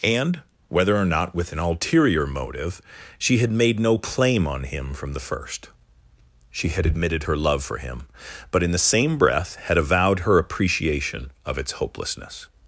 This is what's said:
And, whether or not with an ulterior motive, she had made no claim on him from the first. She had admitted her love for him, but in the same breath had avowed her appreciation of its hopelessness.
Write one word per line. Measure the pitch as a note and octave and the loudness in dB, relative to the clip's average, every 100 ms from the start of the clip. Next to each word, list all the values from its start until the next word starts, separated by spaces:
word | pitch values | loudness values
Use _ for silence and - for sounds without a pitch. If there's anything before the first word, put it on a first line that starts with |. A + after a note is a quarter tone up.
And, | G2+ A#2 D3+ E3+ - _ _ | 2 2 0 -2 -8 _ _
whether | E2+ F#2 | 0 2
or | G#2 | 2
not | F#2 D#2+ F2+ | 2 0 0
with | E2+ E2 | -4 -4
an | D#2 | -2
ulterior | E2+ E2 - E3 C#3+ E2 C#2 | -2 -2 2 4 4 2 0
motive, | C2+ B1 C2 E2 - - - - - | -4 -6 -6 -8 -8 -16 -20 -20 -6
she | - B2 | 0 2
had | A#2 | 2
made | A2+ A#2 A2 | 4 2 4
no | A2+ A2+ | 2 2
claim | - - B2+ A#2 D#2 | 0 0 2 2 0
on | C2+ | -2
him | C2 C#2 C2+ | -6 -8 -8
from | C#2 C#2+ | -8 -8
the | C2+ | -8
first. | - - - - - _ _ _ _ _ _ _ _ | -8 -10 -8 -14 -16 _ _ _ _ _ _ _ _
She | - E2+ | -4 -2
had | D#2+ | 0
admitted | D#2+ D#2+ E2+ E2 | 0 2 0 -2
her | D#2+ D2 | -2 0
love | D2+ D2 | 0 0
for | C2+ - | -4 -8
him, | B1 A#1+ B1+ - - - - | -8 -12 -14 -18 -18 -18 -2
but | F2+ | 2
in | F2 | 2
the | F2 | 2
same | - A2 C#3+ D3+ | 2 2 2 4
breath | C2 C2+ F#2 - | 4 2 -4 -10
had | - E2+ | 0 0
avowed | D2+ F2+ F#2+ F#2 | 4 4 4 2
her | G2 F2+ | 4 2
appreciation | - - F#2 - D#2 D2 C#2 G#1+ B1+ - | 2 -2 0 0 0 -2 -4 -8 -12 -12
of | - C2+ | -8 -6
its | C2+ | -6
hopelessness. | - - - - - - - - _ | -4 -6 -4 -8 -8 -12 -16 -18 _